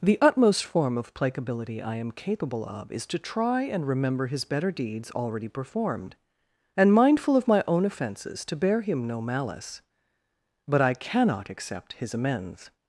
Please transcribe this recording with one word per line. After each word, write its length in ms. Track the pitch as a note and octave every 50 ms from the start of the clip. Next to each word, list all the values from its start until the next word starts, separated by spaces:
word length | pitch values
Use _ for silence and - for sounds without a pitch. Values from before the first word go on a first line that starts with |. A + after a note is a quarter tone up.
| F3
The 140 | F#3 G#3+ -
utmost 460 | C#4+ D4+ - C4 B3 G#3+ G3 - -
form 320 | - - F3 D3+ B2+ B2
of 160 | A#2+ A#2 - _
placability 680 | - C#3 C3 C3 C#3+ B2 A#2 A#2+ A#2 A#2 A#2 A2+ A2 F#2+
I 140 | A2 A2+
am 140 | A2+ A#2 A#2
capable 540 | - - - F#3+ G#3+ - E3 C3 A#2+ A2+ -
of 260 | - G2+ G#2 - -
is 140 | - A#2+ -
to 140 | - - F3
try 420 | - - - A3 A3+ A#3+ B3 B3+
and 260 | C4+ C4+ A3 F#3 D3
remember 380 | C3+ C3+ C3 C3+ C3 C3 B2+ C3
his 200 | B2 C#3+ C3+ -
better 260 | _ D3 C#3+ E3 F#3+
deeds 400 | F3 - C3 A2 G#2+ A2+ A2+ -
already 380 | - - A#2+ A#2 A2 A2 A2 G#2+
performed, 680 | _ C3+ C3 - - A3 A3+ F#3 A#2+ G2 F#2 F#2+ - _ _ _ _ _ _ _ _ _ _ _ _
and, 200 | - F#3+ G3+ G3+
mindful 420 | A3 B3 C#4 D4+ D4 - - C#4
of 100 | C4 A#3
my 160 | - G#3+ G3 - -
own 160 | E3+ E3+ F#3+
offences, 640 | G3+ - - C#3+ A2 G2 - - - - - -
to 100 | - E3+
bear 240 | D3 F#3+ F#3+ G#3 A3+
him 260 | G#3 G#3 F3 C3 A#2
no 140 | A#2 A#2 A#2
malice. 600 | A2+ A#2+ B2 C3+ C#3 A2 E2 - - - - - _ _ _ _ _ _ _ _ _ _ _ _ _ _ _ _ _
But 140 | - C#3+ C#3
I 140 | C3+ B2+ B2+
cannot 560 | - - - - A#3+ B3+ G3+ A#2 G2 G2+ -
accept 440 | F#2+ - - - G2+ F#2 _ _ -
his 200 | - B2 G#2+ -
amends. 560 | A2+ B2 C#3 C3+ G#2 F#2 F2 F2+ - - - _ _ _